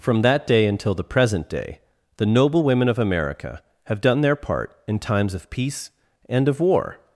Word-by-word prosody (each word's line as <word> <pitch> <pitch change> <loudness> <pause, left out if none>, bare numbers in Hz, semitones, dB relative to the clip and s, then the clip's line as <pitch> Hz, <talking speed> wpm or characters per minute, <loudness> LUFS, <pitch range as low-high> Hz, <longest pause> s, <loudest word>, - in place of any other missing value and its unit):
From 115 -3 +1
that 140 +4 +3
day 115 -4 +5
until 100 -1 -1
the - - -5
present 110 -10 +1
day - - -8 0.4
the 110 - -1
noble 140 +10 +4
women 125 -3 +3
of 120 - 0
America 85 - -3 0.2
have 110 -2 -5
done 130 +4 +3
their 145 0 +3
part 145 - -6
in 105 0 -2
times 100 -2 -2
of 90 - -12
peace 135 +2 -5 0.4
and 125 +4 +1
of 145 0 +1
war 180 +3 +1
120 Hz, 195 wpm, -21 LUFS, 105-135 Hz, 0.4 s, day